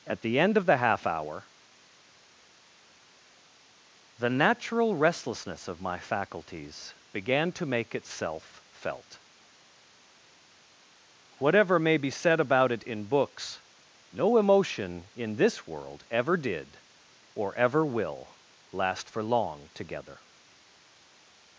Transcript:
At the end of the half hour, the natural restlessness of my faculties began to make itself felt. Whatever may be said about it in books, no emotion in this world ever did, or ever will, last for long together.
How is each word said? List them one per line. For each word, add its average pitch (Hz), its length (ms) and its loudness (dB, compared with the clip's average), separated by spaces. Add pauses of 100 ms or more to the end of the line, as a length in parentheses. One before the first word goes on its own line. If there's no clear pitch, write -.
At - 180 -6
the 117 160 2
end 196 180 4
of 196 80 0
the 165 120 6
half 117 280 2
hour, 80 440 -4 (2750)
the 120 140 0
natural 220 640 2
restlessness 139 720 -2
of 85 140 -10
my 90 180 -4
faculties 87 960 -8 (160)
began 131 400 -2
to 175 140 -8
make 120 280 -4
itself - 760 -8
felt. - 500 -10 (2250)
Whatever 175 420 4
may 160 180 4
be 139 120 -2
said 165 300 2
about 131 320 4
it 117 120 -4
in 107 220 -8
books, - 560 -2 (520)
no 180 240 2
emotion 120 760 2
in 110 200 -6
this 180 320 2
world 73 440 -12
ever 123 260 0
did, 87 420 -6 (560)
or 101 200 -4
ever 127 300 2
will, 87 540 -4 (320)
last 92 380 -2
for 110 140 -6
long 90 520 -2
together. 73 460 -12 (1400)